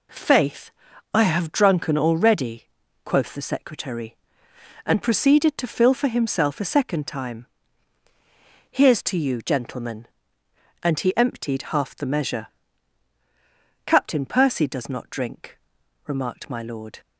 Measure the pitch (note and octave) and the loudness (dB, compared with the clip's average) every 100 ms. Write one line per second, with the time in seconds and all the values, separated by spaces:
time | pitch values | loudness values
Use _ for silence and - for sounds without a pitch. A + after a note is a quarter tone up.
0 | _ - - B3+ C#3+ - - _ _ - | _ -12 4 4 4 -4 -20 _ _ -20
1 | _ G#3+ G3+ D#3+ E3 - G3+ F3+ - D3+ | _ 2 2 2 -2 2 4 4 0 2
2 | D#3 E3 A3 G3+ B2 A2+ _ _ _ _ | 2 4 2 2 -2 -8 _ _ _ _
3 | - C#3 B2+ C#3+ - - - D3+ C#3 A#2 | -2 -2 0 -8 -6 -8 -8 -14 -10 -8
4 | A2+ _ _ _ _ _ - - - G#3 | -10 _ _ _ _ _ -20 -12 -2 0
5 | - A3 C#4 D4 D#4 - B3 - A#3+ C4 | 0 2 4 4 4 -2 -12 2 2 4
6 | C4+ A3+ A3+ - D3 - G3+ C#4+ - D#3 | 0 0 -2 0 0 -2 0 0 0 -4
7 | C#3+ C#3+ B2+ A#2 A#2+ _ _ _ _ _ | -4 -6 -6 -8 -14 _ _ _ _ _
8 | _ _ _ _ _ _ _ - C#4 A#3 | _ _ _ _ _ _ _ 4 6 6
9 | - F3+ C#3+ A#2+ - C#3+ B2 B2+ A#2 A2 | 0 -2 0 -2 0 -2 -2 -8 -8 -8
10 | A2 _ _ _ _ _ _ _ E3+ D#3+ | -14 _ _ _ _ _ _ _ -2 0
11 | F#3 - A#3+ - - C3+ - D3+ C#3 - | 0 2 0 0 -6 -6 -2 -2 -2 -6
12 | B2+ D3 C#3 A#2 G#2+ _ _ _ _ _ | -2 -2 -2 -6 -8 _ _ _ _ _
13 | _ _ _ _ _ _ _ _ - E4 | _ _ _ _ _ _ _ _ 2 2
14 | - D3+ C3+ B3 C4+ - C#3+ C3 - B2+ | 2 -6 0 2 2 2 -2 -2 -6 -8
15 | - - A#2+ B2+ - - _ _ _ _ | -8 -6 -6 -6 -20 -20 _ _ _ _
16 | - C#3 B2+ - - B2 A2+ A2+ A2 - | -8 -4 -4 -8 -10 -8 -8 -10 -12 -16
17 | _ | _